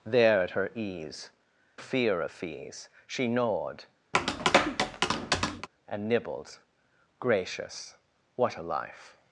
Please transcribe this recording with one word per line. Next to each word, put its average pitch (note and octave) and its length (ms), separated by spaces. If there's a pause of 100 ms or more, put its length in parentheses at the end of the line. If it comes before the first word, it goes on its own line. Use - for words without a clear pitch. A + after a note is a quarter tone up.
There A2 360
at F2+ 100
her G2 240
ease, F#2 540 (480)
Fear A2 440
of D2+ 100
fees, - 580 (180)
She B2+ 200
gnawed, G2+ 580 (2000)
and G#2 220
nibbled: D#2+ 500 (600)
gracious, - 760 (400)
what B2 220
a - 40
life! D#2+ 540 (160)